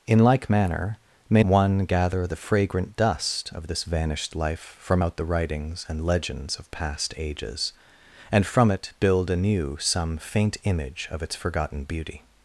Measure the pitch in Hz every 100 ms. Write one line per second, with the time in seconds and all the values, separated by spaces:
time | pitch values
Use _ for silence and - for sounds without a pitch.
0 | - 113 117 135 - 104 95 82 90 110
1 | _ _ _ 110 101 98 98 98 92 90
2 | 90 92 90 - - 104 98 92 90 -
3 | 110 - - - - - 80 85 - 82
4 | 80 76 - 80 78 80 - - - 90
5 | 85 - 82 85 80 78 78 87 - 78
6 | 85 87 - 67 65 - - - 78 73
7 | - - 78 71 52 - - - _ _
8 | - - - 107 95 - 113 95 - _
9 | 101 92 90 90 98 101 71 73 - 90
10 | 82 80 - 110 104 - 104 87 67 71
11 | - 80 80 - 90 80 76 73 69 82
12 | 78 - _ _